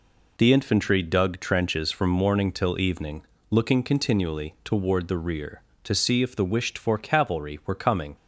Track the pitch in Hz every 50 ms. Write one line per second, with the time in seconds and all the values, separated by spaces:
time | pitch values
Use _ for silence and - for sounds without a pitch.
0 | _ _ _ _ _ _ _ - 117 120 131 139 - - 117 104 - - 101 95
1 | 87 80 87 92 95 92 87 - - - 101 90 90 87 - 82 78 - - -
2 | 98 90 90 92 95 101 101 101 101 95 - - 98 90 87 - 95 92 87 -
3 | 78 73 76 78 - _ _ _ _ _ 107 113 113 - 135 127 123 - 147 139
4 | - - 113 101 92 82 78 76 76 78 - _ _ - 110 104 92 95 95 92
5 | 87 85 95 85 80 85 82 76 71 - - - _ _ _ _ _ - 104 -
6 | - - 123 123 127 123 - - 98 87 104 120 - - - - - 117 107 104
7 | - - - 156 143 - 87 78 73 76 76 76 _ - 95 - - 127 110 90
8 | 76 73 - _ _